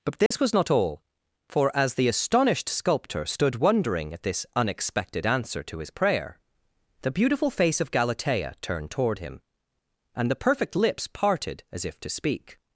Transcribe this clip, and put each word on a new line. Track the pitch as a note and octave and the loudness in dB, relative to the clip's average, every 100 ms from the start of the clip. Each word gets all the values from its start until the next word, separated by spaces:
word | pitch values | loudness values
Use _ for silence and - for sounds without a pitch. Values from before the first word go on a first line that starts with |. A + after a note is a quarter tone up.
But | - - | -6 0
this | G#3+ - | 0 2
was | B3+ | 2
not | G3+ - | 2 4
all, | C3+ F2+ D2+ _ _ _ _ _ | 2 2 -4 _ _ _ _ _
for | D3+ C#3 | 2 2
as | C#3+ C3+ | 4 0
the | - B2 | 2 2
astonished | - - A#3 C4+ D#3+ - | 2 2 4 4 2 -2
sculptor | - - D3 - E2+ | -2 0 0 -2 -6
stood | D2+ - C#3+ A#2 | -6 0 0 4
wondering | E3 A3+ C3+ F2 D2+ | 2 4 0 -2 -4
at | E2+ | -6
this | G2 F2+ - | -4 -4 -4
unexpected | B2 A#2 F2+ - - F#2 E2+ | 0 0 -2 -4 -4 -4 -4
answer | G#2 B2+ A#2 - | 0 -2 -2 -8
to | D2 E2 | -8 -10
his | D2 | -10
prayer, | - G3 B2 C#2 - _ _ _ _ _ _ | 0 0 0 -4 -14 _ _ _ _ _ _
the | C3 | -4
beautiful | D#3 B3 - C#4+ | 0 2 2 0
face | - E3+ - | 2 2 2
of | D#3 | -2
Galatea | B2+ A#2+ A#2 D3 A#2 C#2 - | 0 0 0 -2 -2 -2 -8
turned | - E2+ D2+ | -6 -4 -4
toward | - A#2+ G2 | -2 -2 -2
him, | D#2+ C2 _ _ _ _ _ _ _ | -8 -12 _ _ _ _ _ _ _
and | - A#2+ | -2 0
the | |
perfect | C3+ B3 C#4 - | 2 0 0 0
lips | F3 G#3+ - - | 2 0 0 -10
parted | - G#3 F#3 - C#2 _ | 0 0 0 -4 -10 _
as | - | -8
if | E2 - | -8 -8
to | - | -10
speak. | - D#3 A#2 - - _ | -4 -2 -2 -8 -20 _